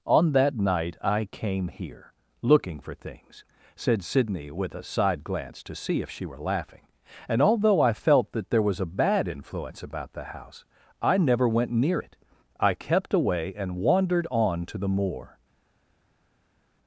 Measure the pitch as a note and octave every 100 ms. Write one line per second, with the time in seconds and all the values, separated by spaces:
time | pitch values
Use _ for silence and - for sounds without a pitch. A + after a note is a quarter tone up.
0 | - C3+ E3+ C3+ C#3 A#2+ G2 F2 E2+ -
1 | G2+ G#2+ A2 - G#2+ F#2+ F2+ - E2+ B1
2 | - _ _ _ A#2 D3 - D2+ - D2
3 | F2+ - _ - _ _ _ - - A2
4 | F2 C#3 A2 F2 D2 D#2+ F#2 - - -
5 | G2 E2+ F2 F2+ C2 - - D#2+ - E3
6 | D2+ - F2 C2+ D#2+ F#2+ E2 - _ _
7 | _ - - A#2 D#3+ A3+ G#3+ F#3 B2+ G#2+
8 | - C#3+ A#2 A#2 G2 A2+ G#2 F2+ F2 F#2+
9 | D#3+ G#3 G2 D2 - F2+ C#2 - D2 D2+
10 | C#2 E2 - - - - _ _ _ _
11 | B2 F#3+ D3 A#2+ B2 A2+ A#2 A#2 C#3+ E3
12 | - _ _ _ _ _ G2+ F#2+ - F3+
13 | - F#3 A#2 F2+ E2 F#2+ F#2+ F2+ A2 F#3
14 | F#3 F3 E3 A#2+ G#2+ E2+ E2+ G2 G2 G2
15 | G2 C2+ B1 _ _ _ _ _ _ _
16 | _ _ _ _ _ _ _ _